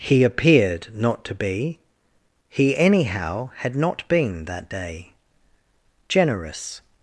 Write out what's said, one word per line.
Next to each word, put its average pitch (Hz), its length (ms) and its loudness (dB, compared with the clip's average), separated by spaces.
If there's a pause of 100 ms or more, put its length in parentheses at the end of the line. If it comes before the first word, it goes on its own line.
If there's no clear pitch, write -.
He 131 200 4
appeared 117 720 4
not 113 300 -2
to 101 100 -8
be 104 440 -4 (720)
he 135 260 2
anyhow 123 800 0
had 127 180 -6
not 156 320 -4
been 104 380 -2
that 87 260 -10
day 85 420 -10 (960)
generous. 107 760 -2 (220)